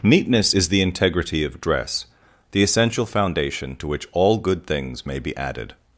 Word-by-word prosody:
Neatness 110 -5 +5
is 95 -4 +3
the 100 0 +3
integrity 90 -3 0
of 75 - -6
dress, - - -2 0.5
the 100 - +4
essential 115 +4 +3
foundation 85 - -2
to 75 0 -10
which 75 - -5
all 95 +5 +4
good 95 -5 -2
things 65 -4 -5
may 70 -1 -6
be 60 - -7
added. 65 0 -8
90 Hz, 170 wpm, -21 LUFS, 75-100 Hz, 0.5 s, Neatness